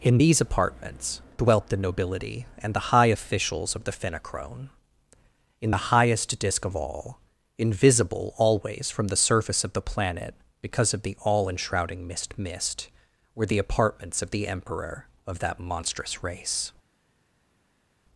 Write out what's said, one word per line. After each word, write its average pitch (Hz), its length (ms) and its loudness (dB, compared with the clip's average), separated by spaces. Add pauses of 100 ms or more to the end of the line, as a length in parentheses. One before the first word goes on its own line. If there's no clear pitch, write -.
In 123 160 6
these 151 240 6
apartments - 800 -2 (140)
dwelt 110 320 4
the - 80 0
nobility 98 720 -4 (120)
and 107 160 -6
the 107 140 -2
high 120 200 8
officials - 680 -2
of 107 80 -8
the - 80 -6
Fenachrone. 92 800 -10 (920)
In 110 120 0
the 95 200 -2
highest 120 480 4
disk 101 280 -2
of 92 100 -4
all, 73 420 -8 (380)
invisible 110 800 4
always 110 540 2
from 110 160 -2
the - 100 -2
surface - 480 2
of 95 80 -8
the 98 80 -2
planet 90 540 -4 (260)
because - 320 0
of 101 80 -4
the 98 220 -6
all 104 260 2
enshrouding 90 580 -4
mist - 300 -10
mist, - 520 -6 (460)
were 110 120 0
the 107 100 2
apartments - 640 0
of - 80 -6
the 104 180 -4
Emperor 90 600 -8 (200)
of 92 120 -8
that 85 200 -4
monstrous - 640 -8
race. - 500 -8 (1400)